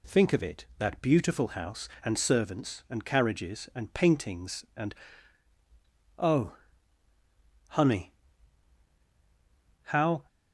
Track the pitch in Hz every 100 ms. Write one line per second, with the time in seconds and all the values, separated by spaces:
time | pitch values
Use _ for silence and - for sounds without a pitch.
0 | - 190 196 135 87 - - - 107 -
1 | 127 170 170 - 113 - 85 110 - -
2 | 113 110 - 123 101 98 - - _ 117
3 | - 139 117 101 90 107 - 127 107 -
4 | 175 147 - 87 92 - - - 107 -
5 | - - _ _ _ _ _ - _ _
6 | _ - 170 151 95 - _ _ _ _
7 | _ _ _ _ _ _ _ - 139 101
8 | - _ _ _ - _ _ _ _ _
9 | _ _ _ _ _ _ _ _ - 147
10 | 160 160 _ _ _